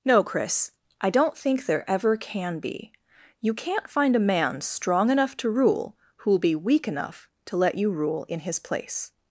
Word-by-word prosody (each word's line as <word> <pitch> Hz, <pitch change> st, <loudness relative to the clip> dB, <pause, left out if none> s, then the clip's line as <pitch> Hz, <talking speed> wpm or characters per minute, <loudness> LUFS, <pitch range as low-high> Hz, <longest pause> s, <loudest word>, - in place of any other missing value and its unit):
No, 245 Hz, -7 st, +6 dB
Chris, -, -, 0 dB, 0.3 s
I 195 Hz, -, +1 dB
don't 295 Hz, +8 st, +3 dB
think 265 Hz, -1 st, -1 dB
there 155 Hz, -, -1 dB
ever 220 Hz, +4 st, +2 dB
can 180 Hz, -6 st, -6 dB
be. 220 Hz, +8 st, -9 dB, 0.5 s
You 225 Hz, -1 st, 0 dB
can't 360 Hz, -, -4 dB
find 285 Hz, -3 st, +3 dB
a -, -, +5 dB
man 195 Hz, -6 st, +1 dB
strong 185 Hz, +5 st, +2 dB
enough 270 Hz, 0 st, +2 dB
to 230 Hz, -, -1 dB
rule 420 Hz, -, +2 dB, 0.2 s
who'll 200 Hz, -3 st, +2 dB
be 165 Hz, -2 st, +2 dB
weak 245 Hz, -, +1 dB
enough -, -, -6 dB, 0.2 s
to 185 Hz, -, -6 dB
let 180 Hz, -1 st, +3 dB
you 205 Hz, +3 st, 0 dB
rule 155 Hz, -2 st, -3 dB
in 170 Hz, -1 st, -6 dB
his 165 Hz, 0 st, -1 dB
place. -, -, -5 dB
210 Hz, 185 wpm, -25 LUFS, 180-265 Hz, 0.5 s, No